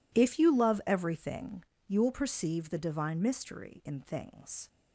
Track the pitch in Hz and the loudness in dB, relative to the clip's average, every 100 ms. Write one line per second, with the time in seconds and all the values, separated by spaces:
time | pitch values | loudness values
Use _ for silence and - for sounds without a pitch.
0 | _ - 247 - 330 262 226 208 - 185 | _ 4 4 6 6 6 4 2 0 0
1 | 170 165 - - - 185 - _ _ 196 | 0 -4 -6 -8 -10 -12 -16 _ _ 2
2 | 240 247 277 - 160 165 160 165 165 156 | 2 0 -6 -2 -4 -4 -4 -6 -4 -2
3 | 151 160 214 262 - - - - - 139 | -4 0 -2 -2 -10 -14 -16 -16 -12 -12
4 | - 156 - - - - - _ _ | -8 -10 -10 -18 -16 -16 -16 _ _